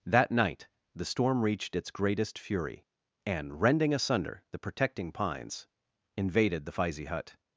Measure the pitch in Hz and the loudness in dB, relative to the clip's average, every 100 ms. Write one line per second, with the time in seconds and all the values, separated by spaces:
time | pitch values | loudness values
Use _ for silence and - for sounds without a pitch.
0 | - 117 - 117 101 65 - _ _ 85 | 4 4 4 4 2 0 -16 _ _ -10
1 | 85 - 127 131 110 104 - 90 - - | -6 0 2 4 2 0 -2 -4 -4 -2
2 | 101 101 110 - - 98 73 52 _ _ | 0 2 -2 -6 -2 -2 -2 -8 _ _
3 | _ _ - 85 71 73 110 156 156 143 | _ _ -4 -4 -4 2 4 4 2 0
4 | - 117 76 - _ - 104 - 135 - | 2 0 0 -8 _ -8 -8 -2 -2 -2
5 | 85 - 98 69 58 - - _ _ _ | -8 -4 -4 -4 -10 -14 -16 _ _ _
6 | _ - 98 87 107 85 76 - 87 76 | _ -4 2 4 4 2 -4 -2 -2 -2
7 | 73 80 - - _ | -6 -6 -8 -20 _